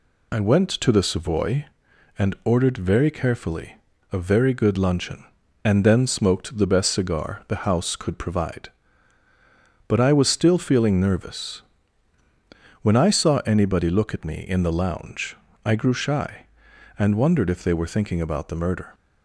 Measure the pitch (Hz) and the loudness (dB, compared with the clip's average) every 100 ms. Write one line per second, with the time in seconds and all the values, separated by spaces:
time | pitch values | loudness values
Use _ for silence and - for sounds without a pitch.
0 | _ _ _ 110 101 151 190 - - 104 | _ _ _ -2 2 2 2 0 2 2
1 | - - 85 80 80 135 147 _ _ _ | 2 -4 -4 -2 -2 -4 -6 _ _ _
2 | _ - 98 - - 120 131 123 90 107 | _ -4 -4 -2 0 2 2 0 0 2
3 | 151 - 127 120 - 82 - - _ _ | 2 0 -2 -2 -6 -8 -10 -20 _ _
4 | _ 95 87 104 131 127 107 95 95 87 | _ -8 2 2 2 2 0 2 0 0
5 | - - - _ _ _ 110 101 98 117 | -4 -14 -20 _ _ _ 0 4 6 4
6 | 127 - 101 92 - 104 95 95 - - | 2 0 2 2 -4 -2 2 2 0 -2
7 | 90 80 87 - - 98 - 87 - - | -4 -4 -6 -12 -8 -6 -2 -2 -4 -8
8 | - - - 87 82 - - _ _ _ | -8 -8 -6 -4 -6 -10 -20 _ _ _
9 | _ _ _ _ _ _ _ _ _ 107 | _ _ _ _ _ _ _ _ _ 2
10 | 127 147 131 - 165 175 - 131 113 95 | 4 4 2 2 2 2 2 2 4 2
11 | 98 90 - - - - _ _ _ _ | 2 0 -6 -14 -14 -16 _ _ _ _
12 | _ _ _ _ _ - - _ 110 117 | _ _ _ _ _ -20 -20 _ 2 4
13 | 185 - 165 139 - 107 101 92 82 92 | 4 2 2 0 2 2 2 2 0 0
14 | 104 - 80 80 - 92 85 82 92 80 | -2 -6 -8 -10 -4 -2 0 -2 -2 -6
15 | - - - - _ _ 110 110 131 123 | -10 -12 -12 -14 _ _ -4 0 0 -2
16 | - 143 - - _ _ _ - - - | -4 -4 -6 -12 _ _ _ -20 -20 -2
17 | 104 104 147 175 87 87 92 85 82 110 | 0 2 2 2 0 -2 -2 -2 -2 -4
18 | 104 85 82 73 - 80 85 87 - _ | -4 -4 -4 -6 -8 -6 -4 -4 -10 _
19 | _ _ | _ _